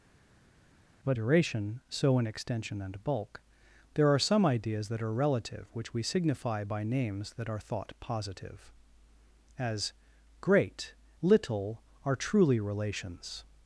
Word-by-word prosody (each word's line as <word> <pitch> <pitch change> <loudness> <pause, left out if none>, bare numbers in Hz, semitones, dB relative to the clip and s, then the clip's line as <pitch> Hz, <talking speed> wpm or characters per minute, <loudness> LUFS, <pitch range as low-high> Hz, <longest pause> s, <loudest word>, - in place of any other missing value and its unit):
But 135 -2 +1
duration, 120 -3 +2
so 135 -3 +4
in 120 - +2
extension 110 -2 -5
and 95 +1 -10
bulk, 125 -5 -4 0.5
there 150 -1 +6
are 140 - +5
some 210 +3 +5
ideas 110 -6 0
that 115 -1 -4
are 110 -1 -2
relative 115 -5 -1
which 115 -1 -8
we 115 - -2
signify 120 - 0
by 105 +1 -4
names 105 -4 -2
that 115 -1 -6
are 110 - -4
thought 100 - -7
positive; 105 -5 -8 0.9
as 110 -7 -2 0.5
GREAT - - +3 0.3
LITTLE 110 - +3 0.2
are 135 -1 +2
truly 170 - +5
relations. 100 - -5
115 Hz, 125 wpm, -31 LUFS, 105-135 Hz, 0.9 s, there